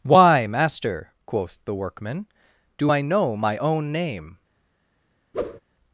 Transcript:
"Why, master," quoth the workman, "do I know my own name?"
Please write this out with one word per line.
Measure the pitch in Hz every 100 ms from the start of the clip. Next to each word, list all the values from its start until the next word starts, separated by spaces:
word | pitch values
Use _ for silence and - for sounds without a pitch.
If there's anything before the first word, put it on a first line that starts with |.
"Why, | 131 185 180 147 107
master," | 113 156 - 117 82 - _ -
quoth | 110 90 -
the | -
workman, | 98 95 - 107 156 214 _ _ _ _ -
"do | 147
I | 143
know | 143 202 156
my | 104 107 104
own | 147 156 151
name?" | 156 170 98 80 87 _ _ _ _ _ _ _ _ _ - - - _ _ _